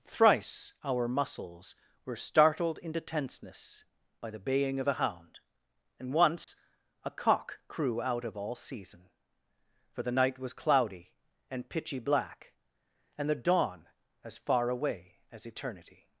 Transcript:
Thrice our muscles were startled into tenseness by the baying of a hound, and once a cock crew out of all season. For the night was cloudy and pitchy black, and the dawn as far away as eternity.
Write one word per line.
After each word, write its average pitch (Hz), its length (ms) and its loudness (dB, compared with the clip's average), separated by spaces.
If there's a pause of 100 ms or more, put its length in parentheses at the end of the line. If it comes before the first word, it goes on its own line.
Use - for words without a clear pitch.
Thrice - 680 4 (100)
our 127 240 0
muscles 104 680 -4 (300)
were 123 100 -6
startled 156 640 4
into 160 200 -6
tenseness - 840 -6 (340)
by 113 100 -8
the 104 100 -10
baying 135 400 0
of 127 80 0
a 135 80 2
hound, 90 440 -4 (600)
and 127 140 -6
once 165 420 4 (480)
a - 80 -4
cock - 560 0
crew 120 340 -2
out 120 240 -2
of 101 100 -4
all 107 200 -6
season. 92 540 -8 (840)
For 123 120 -6
the 120 80 0
night 131 260 2
was 127 160 -4
cloudy 113 640 2 (340)
and 127 200 -8
pitchy - 300 -4
black, 123 540 -2 (640)
and 147 120 -2
the 151 60 2
dawn 123 520 0 (360)
as 113 140 -4
far 120 320 2
away 123 500 -4 (120)
as 110 140 -6
eternity. 110 640 -10 (120)